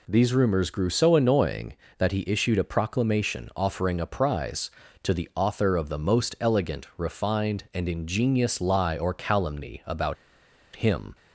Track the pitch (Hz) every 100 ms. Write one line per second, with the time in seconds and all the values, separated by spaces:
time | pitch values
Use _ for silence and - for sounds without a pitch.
0 | - 107 120 127 123 95 90 - 90 -
1 | 165 165 123 143 82 53 57 - - _
2 | 92 98 92 107 - 101 90 - 110 -
3 | 113 107 104 - 58 - 95 - 92 87
4 | 82 - 139 101 60 65 - - - -
5 | - 87 - - 98 - 101 90 71 73
6 | 78 117 - - 117 110 78 71 - -
7 | 82 - 101 110 107 104 - 92 87 82
8 | 82 95 127 127 120 - 90 95 87 80
9 | 87 90 - 104 82 73 - 73 - 78
10 | 76 - _ _ _ _ _ - 113 76
11 | 50 - _